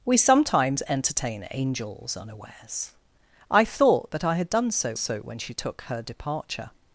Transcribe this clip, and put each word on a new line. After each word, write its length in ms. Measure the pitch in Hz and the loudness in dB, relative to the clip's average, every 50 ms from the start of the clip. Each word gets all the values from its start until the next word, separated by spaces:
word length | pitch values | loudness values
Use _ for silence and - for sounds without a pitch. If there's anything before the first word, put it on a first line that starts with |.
| _ | _
"We 120 | 247 254 | 4 2
sometimes 640 | 240 - - 262 277 302 - - 151 131 135 139 143 - | 4 6 6 6 6 6 4 2 2 2 2 0 -2 -2
entertain 600 | - 143 135 131 - 143 - - 120 110 104 95 - | -2 -2 0 0 -2 -2 -2 -2 -4 -4 -6 -10 -8
angels 640 | - 135 135 131 127 123 113 104 98 - - 117 - | -4 -2 -2 -2 -2 -2 -4 -6 -10 -12 -10 -10 -10
unawares. 760 | 92 95 110 107 107 - - - - 117 110 - - - - _ _ _ _ _ _ _ _ _ _ - _ | -8 -10 -12 -14 -14 -16 -18 -18 -20 -16 -10 -8 -8 -8 -10 _ _ _ _ _ _ _ _ _ _ -6 _
I 160 | - 208 226 | 4 4 4
thought 460 | - - - 285 254 170 120 - - | 4 2 4 6 6 6 4 2 -4
that 120 | - 156 - | -6 -2 0
I 120 | 165 165 | 0 0
had 140 | 170 175 170 | 0 0 0
done 220 | - 226 247 233 | 0 0 2 0
so 220 | 214 - - 123 110 | -2 -2 -2 -2 -4
so 240 | - - - 117 107 | -4 -4 -4 -4 -6
when 200 | 117 120 117 117 | -6 -10 -10 -10
she 160 | - - - | -10 -8 -8
took 280 | - - 113 - - | -6 -6 -6 -6 -8
her 200 | - - 127 117 | -8 -8 -8 -8
departure." 680 | 113 - - _ - 147 151 156 - - - - 110 117 _ _ _ _ | -8 -10 -14 _ -6 -6 -6 -6 -6 -8 -10 -10 -10 -12 _ _ _ _